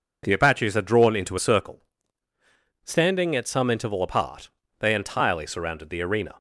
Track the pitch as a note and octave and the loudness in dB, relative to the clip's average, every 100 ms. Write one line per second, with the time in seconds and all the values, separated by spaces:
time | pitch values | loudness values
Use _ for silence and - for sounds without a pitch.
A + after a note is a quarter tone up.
0 | _ _ - G2 C#3+ B2+ A2+ G2+ G2 A#2 | _ _ -2 4 4 4 0 -2 2 6
1 | A#2 A2 F#2 F#2 - G#2 - E2+ _ _ | 6 4 -4 -2 2 2 0 -20 _ _
2 | _ _ _ _ _ _ _ _ - - | _ _ _ _ _ _ _ _ -2 2
3 | E3+ F#3+ F3 C3+ A#2+ C3+ B2+ A2+ A2+ G2 | 2 2 0 -2 -2 0 0 0 -2 -4
4 | F2+ A#2+ C#2 C2 - _ _ _ A2 G#2+ | 0 0 -2 -8 -20 _ _ _ 0 0
5 | G2 - C3 E2+ D2+ - E2 D#2+ D#2 F2 | -2 -2 0 -2 -6 -8 -8 -8 -10 -6
6 | F2 G#2+ F#2 - | -2 -4 -4 -10